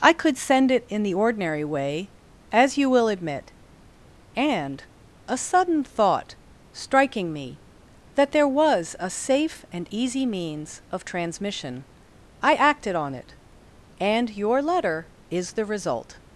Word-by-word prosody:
I 310 - +10
could 320 -4 +1
send 265 -1 +4
it 250 -2 +2
in 210 +1 -2
the 200 -3 -1
ordinary 185 -7 0
way, 150 +4 -4 0.4
as 255 +5 +5
you 275 -2 +3
will 245 -3 +5
admit, 165 -10 -5 0.8
and, 205 - -1 0.4
a 250 - -2
sudden 345 0 +2
thought - - +1 0.4
striking 255 -10 +1
me 140 -5 -11 0.5
that 280 0 +4
there 295 -1 +5
was 280 - +2
a 180 - -4
safe 275 - -1
and 175 -2 -9
easy 255 +5 -2
means 160 -8 -6
of 185 0 -6
transmission, 170 -6 -6 0.6
I 300 - +6
acted 285 -8 +3
on 145 -5 -3
it, 125 - -17 0.6
and 220 +6 +1
your 215 +5 0
letter 285 - -1 0.2
is 180 +2 -4
the 220 - -2
result. 205 -5 -5
210 Hz, 140 wpm, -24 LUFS, 170-270 Hz, 0.8 s, I